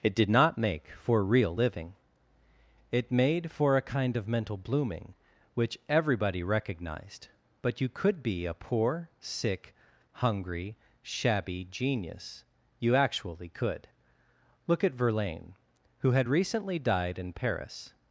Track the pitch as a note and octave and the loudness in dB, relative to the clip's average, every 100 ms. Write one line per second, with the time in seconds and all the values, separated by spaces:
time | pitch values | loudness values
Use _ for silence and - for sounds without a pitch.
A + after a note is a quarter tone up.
0 | A2 G2 G2+ A#2 D#3+ A2+ A2 D#2 - - | 2 2 4 6 4 2 -2 -2 -8 -8
1 | - A2+ G2 B2+ G2 E2+ A#2+ F2 E2 G2 | 0 2 4 4 4 2 0 -2 -12 -16
2 | _ _ _ _ _ _ _ _ _ A#2+ | _ _ _ _ _ _ _ _ _ -2
3 | A#2+ B2 C3 E3+ E3 - D3 C3+ - C#3 | 2 2 4 2 -4 0 4 4 2 -2
4 | B2+ A#2 G2+ A#2 A2 G2+ F#2 C#3 C3 E2 | 0 -2 -2 -2 -2 -6 -2 -2 -2 -6
5 | - - _ _ _ - A#2 - - D3+ | -10 -20 _ _ _ -2 -2 -2 0 2
6 | D3+ A2+ G2+ F2+ F2 G#2+ - E2 E2+ D#2 | 4 2 0 0 0 0 -2 -8 -8 -8
7 | F#2+ - - _ _ _ B2 - B2+ - | -12 -20 -20 _ _ _ -4 -2 -6 0
8 | G3 F#3 A#2+ F2+ E2+ E2 - A#2 A2+ E3 | 0 0 -4 -2 -4 -6 -4 0 0 0
9 | E3 _ - - A2+ F#2+ - _ _ _ | -8 _ -12 -4 -2 -4 -8 _ _ _
10 | _ - B2 G2+ F2+ F2 F#2+ A2 _ _ | _ -2 -2 0 -4 -6 -8 -12 _ _
11 | - - B2 G2+ F2 F2+ F#2 F#2 C3 B2+ | -12 -2 2 2 -2 -6 -8 -4 -2 -2
12 | E2 E2+ - - _ _ _ _ A#2 C3 | -4 -10 -16 -18 _ _ _ _ 2 4
13 | C3+ - F#2 E2 F2 - A2+ E2 - _ | 2 -2 -8 -10 -14 -4 -2 -2 -10 _
14 | _ _ _ _ _ _ - E3+ F#3 B2+ | _ _ _ _ _ _ -2 0 0 2
15 | A#2+ G#2+ G2+ E2 E2+ F#2+ _ _ _ _ | 0 2 -2 -4 -12 -20 _ _ _ _
16 | C3 B2+ A#2+ D3+ F#3+ A3+ G3 F3 B2 F#2 | 2 4 4 2 2 -2 -2 -2 0 2
17 | F2+ F2+ F2+ - B2 E2+ - - - _ | 0 -4 -8 -4 -4 -4 -8 -14 -18 _
18 | _ | _